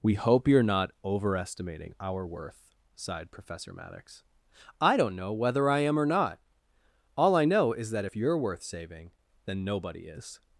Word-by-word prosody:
"We 105 -1 +3
hope 120 +6 +3
you're 140 -3 +7
not 95 -3 +1
overestimating 95 -4 -5
our 95 -1 -6
worth," 85 -1 -14 0.2
sighed - - -9
Professor - - -14
Maddox. - - -18 0.6
"I - - +5
don't 90 - +1
know 95 +3 -8
whether 125 +5 +1
I 140 +1 +3
am 150 +1 +1
or 150 - +2
not! 155 - 0 0.8
All 190 -1 +5
I 155 -2 +4
know 200 - +4
is 115 -1 -7
that 105 -3 -4
if 100 +2 -9
you're 145 +10 0
worth 95 - -4
saving 85 0 -13 0.3
then 95 0 -6
nobody 95 -4 -6
is. - - -15
100 Hz, 170 wpm, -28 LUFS, 95-135 Hz, 0.8 s, you're